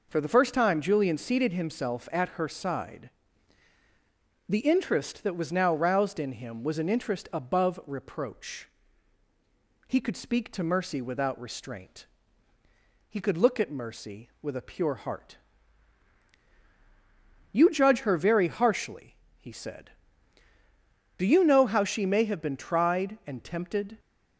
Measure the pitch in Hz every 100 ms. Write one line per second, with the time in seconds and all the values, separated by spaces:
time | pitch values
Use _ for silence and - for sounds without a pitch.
0 | _ 156 147 247 277 262 220 156 143 208
1 | 196 156 - 254 247 175 165 - 127 120
2 | - 170 180 - 156 - 190 143 92 -
3 | - _ _ _ _ _ _ _ _ _
4 | _ _ _ _ - 214 285 359 - 165
5 | - - 208 175 147 180 185 156 170 190
6 | 202 - 139 110 117 113 131 156 160 233
7 | - 190 - 160 127 185 185 175 - 139
8 | - - 127 - - - - _ _ _
9 | _ _ _ _ _ _ _ _ _ 262
10 | - 175 - 240 226 - 165 185 180 143
11 | 123 123 135 120 120 - - 104 92 -
12 | - _ _ _ _ _ _ _ _ _
13 | _ 208 208 165 240 247 202 139 117 -
14 | 113 101 117 _ 151 127 - - 160 127
15 | 139 104 - - _ _ _ _ _ _
16 | _ _ _ _ _ _ _ _ _ _
17 | _ _ _ _ _ 202 320 302 269 254
18 | 214 170 185 220 175 - 233 - - 101
19 | - _ _ _ 127 - 113 87 - -
20 | _ _ _ _ _ _ _ _ _ _
21 | _ - 190 339 330 269 247 214 202 -
22 | 190 202 220 190 151 135 - 165 170 180
23 | 196 214 - 127 - 170 180 208 202 220
24 | _ _ _